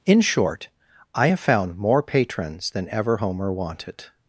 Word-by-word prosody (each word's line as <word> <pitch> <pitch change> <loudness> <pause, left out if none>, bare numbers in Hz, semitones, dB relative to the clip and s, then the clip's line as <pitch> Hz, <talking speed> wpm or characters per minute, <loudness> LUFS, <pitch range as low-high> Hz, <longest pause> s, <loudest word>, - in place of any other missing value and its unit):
In 200 +4 +7
short, 220 - 0 0.4
I - - +4
have 185 - +3
found 100 - +1
more 110 +8 +3
patrons 95 - -2
than 95 -3 -6
ever 110 +1 0
Homer 95 -2 -3
wanted. 90 -4 -9
100 Hz, 155 wpm, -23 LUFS, 90-135 Hz, 0.4 s, In